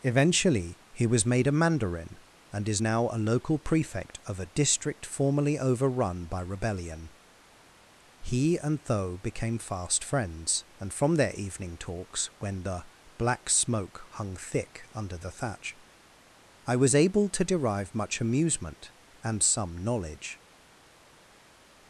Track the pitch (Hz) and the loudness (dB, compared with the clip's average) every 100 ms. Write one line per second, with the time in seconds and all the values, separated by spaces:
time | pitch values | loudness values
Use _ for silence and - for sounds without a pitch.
0 | 131 120 151 170 190 117 85 95 - - | 4 6 6 6 4 2 0 -12 -18 0
1 | 117 120 104 123 131 147 165 156 101 85 | 4 4 4 4 4 4 4 2 0 -4
2 | 85 - - - - 104 104 104 110 113 | -8 -16 -20 -20 -8 -4 -2 2 2 2
3 | 120 113 107 120 - 156 - 165 - 95 | 2 0 2 2 2 -2 2 2 2 -6
4 | - - - 95 90 - 143 - 151 - | -10 -12 -10 -8 -4 0 2 2 -2 -8
5 | - - 139 143 147 147 131 120 135 127 | -12 0 2 4 2 2 2 2 2 2
6 | 104 90 85 92 90 95 113 98 85 80 | 0 -2 -6 -6 -6 -4 -2 -2 -6 -10
7 | 82 - - - - - - - - - | -14 -18 -20 -20 -20 -20 -20 -20 -20 -20
8 | - - - 123 151 175 147 151 - 107 | -20 -8 -2 2 2 2 0 -2 0 -2
9 | 92 90 113 - 113 117 - 95 90 - | -2 -4 -8 -4 -4 -4 -4 -8 -2 -4
10 | - 143 98 80 82 - - - 101 - | 0 -2 -2 -6 -4 -4 -6 -10 -10 0
11 | 143 165 110 - 101 - 92 85 - 87 | 2 4 2 0 -8 -6 -10 -8 -10 -10
12 | 92 - - - 101 95 92 87 - - | -8 -6 -6 -6 -6 -4 -6 -8 -10 -20
13 | - - 117 127 - - - 113 92 - | -20 -4 -2 -2 0 0 2 -2 -4 -10
14 | - - 101 92 - 143 - - - 113 | -16 -8 -8 -8 -4 -4 -4 -14 -12 -10
15 | 101 87 90 - 123 - - - - - | -8 -8 -10 -8 -8 -6 -12 -14 -20 -20
16 | - - - - - - - 123 135 143 | -20 -20 -20 -20 -20 -10 0 4 6 6
17 | 180 208 202 - 180 180 123 101 98 110 | 6 4 2 2 2 2 2 0 -2 -4
18 | 104 - 113 127 165 - 80 - - - | -4 -2 2 2 2 0 -6 -12 -20 -20
19 | - - 113 107 - - 92 85 101 120 | -20 -8 -4 0 2 2 -2 -4 -2 -2
20 | 82 76 - - - - - - - - | -4 -10 -14 -14 -20 -20 -20 -20 -20 -20
21 | - - - - - - - - | -20 -20 -20 -20 -20 -20 -20 -20